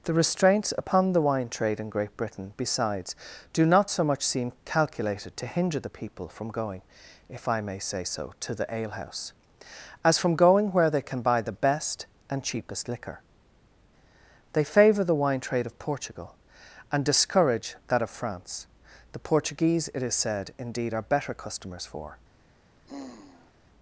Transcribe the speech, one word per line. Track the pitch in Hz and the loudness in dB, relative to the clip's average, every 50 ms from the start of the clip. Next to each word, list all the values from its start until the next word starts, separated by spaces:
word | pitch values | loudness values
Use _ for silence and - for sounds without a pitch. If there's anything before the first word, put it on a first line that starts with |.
| - | -2
The | - 160 | 2 2
restraints | 165 160 - - - 196 185 196 214 208 - - - | 4 4 2 2 6 6 6 6 4 0 -2 -4 -4
upon | - - - 190 190 190 | -2 2 2 4 4 4
the | 180 170 | 4 4
wine | 151 143 139 131 123 113 | 4 4 2 0 -2 -4
trade | - - 113 107 107 107 | -4 -2 0 0 0 -2
in | 110 110 | -6 -4
Great | - 107 104 104 _ | -2 -2 -2 -2 _
Britain, | - 117 107 - - 95 98 104 | -6 -6 -6 -6 -10 -12 -12 -6
besides, | - 127 - - 131 120 107 104 95 90 - - - - - - - - _ - | -6 -4 -2 0 -2 0 -2 -2 -4 -6 -10 -12 -14 -14 -18 -18 -18 -20 _ 2
do | 160 160 | 2 4
not | 165 175 196 202 - | 6 6 6 6 4
so | - - 160 | 0 0 2
much | 147 139 - - | 0 0 0 -2
seem | - - 135 120 123 - _ _ | -2 -2 -2 -4 -4 -8 _ _
calculated | - - 160 156 147 - - 110 104 101 95 - 92 - | -2 2 2 2 2 0 -4 -2 -2 -4 -4 -8 -12 -12
to | - - | -10 -10
hinder | 117 - 175 180 180 147 131 | -4 -2 0 0 0 -2 -4
the | - 110 | -6 -6
people | - - 120 107 _ - 92 78 | -10 -8 -12 -12 _ -10 -12 -10
from | - - 110 113 | -8 -10 -10 -6
going, | 107 117 110 104 95 92 - _ - - - - - - _ - | -4 -4 -4 -4 -6 -10 -14 _ -20 -20 -20 -20 -20 -20 _ -16
if | - - - 127 | -16 -6 -2 -2
I | 117 110 | -2 0
may | 104 104 95 98 | -2 -4 -6 -6
say | - - - 92 90 | -6 -6 -6 -6 -4
so, | - - - 71 64 - _ | -6 -6 -6 -8 -10 -8 _
to | - - 117 | -8 -8 -4
the | - - - | -4 -4 -4
alehouse, | 113 113 113 107 98 107 73 - - - - - - _ _ _ _ _ - - - - - - - - - | -4 -6 -6 -6 -6 -10 -10 -10 -10 -10 -12 -12 -14 _ _ _ _ _ -20 -20 -20 -18 -18 -20 -20 0 2
as | 165 160 | 2 2
from | - - 175 165 | 4 2 0 4
going | 151 175 175 190 202 214 202 | 6 8 8 8 6 4 2
where | 180 185 165 156 | 2 4 4 4
they | 151 143 | 2 0
can | - - 147 127 | -2 -2 -8 0
buy | 113 127 120 120 | 2 2 2 2
the | 104 113 98 - | 0 -2 -4 2
best | - 139 143 156 - - - - - _ _ _ _ - | 2 2 2 2 -4 -6 -8 -8 -12 _ _ _ _ -6
and | 139 139 - | -6 -6 -4
cheapest | - - 117 - - 98 - - | -6 -6 -6 -8 -6 -10 -8 -6
liquor. | - 120 - - - 76 - _ _ _ _ _ _ _ _ _ _ _ _ _ _ _ _ _ _ _ _ _ _ _ _ _ _ | -6 -8 -8 -8 -12 -14 -14 _ _ _ _ _ _ _ _ _ _ _ _ _ _ _ _ _ _ _ _ _ _ _ _ _ _
They | - 156 | 0 0
favour | 147 - - 208 208 220 208 202 | 0 4 6 8 8 8 8 4
the | 190 170 165 143 | 2 2 2 2
wine | 143 139 135 131 | 2 2 0 0
trade | 135 - 135 123 117 | -2 -2 -2 -2 -2
of | 113 - _ | -2 -8 _
Portugal, | - - 147 131 - - - - - - - _ _ _ - - - - - - - _ | -6 -4 -4 -4 -6 -12 -12 -14 -14 -14 -16 _ _ _ -20 -20 -20 -20 -20 -20 -8 _
and | - 143 135 | -2 0 2
discourage | 147 135 - - - - 196 170 139 117 110 - - - - _ - | 2 2 2 2 4 4 4 4 4 2 0 -4 -8 -14 -14 _ 0
that | 123 120 | 0 0
of | 117 - | 0 -2
France. | - - 127 113 95 90 - - - - - _ _ _ _ - - - - _ | -6 -8 -6 -6 -6 -8 -10 -12 -12 -12 -14 _ _ _ _ -20 -20 -20 -20 _
The | - - | -16 -14
Portuguese, | _ - 160 151 - - 147 - 165 160 170 165 151 - | _ 2 2 2 2 0 -2 0 2 2 2 2 -2 -4
it | - 139 | -4 -4
is | 127 120 - | -2 -2 -2
said, | - - 117 107 101 95 - - | -2 0 0 -2 -2 -4 -6 -10
indeed, | - 127 120 113 120 117 117 110 | -10 -10 -6 -4 -4 -4 -2 -4
are | 113 | -4
better | 104 - 143 143 - - 120 | 0 0 0 0 0 -4 -10
customers | - - 107 - - - 95 90 87 - | -8 -8 -10 -10 -8 -10 -12 -12 -12 -12
for | - - 76 76 76 - _ _ _ _ _ _ _ _ _ _ _ _ _ _ - - - 269 254 233 226 - 143 - - - _ _ _ _ _ _ _ | -12 -10 -12 -12 -12 -14 _ _ _ _ _ _ _ _ _ _ _ _ _ _ -18 -16 -14 -14 -16 -18 -20 -20 -20 -20 -20 -20 _ _ _ _ _ _ _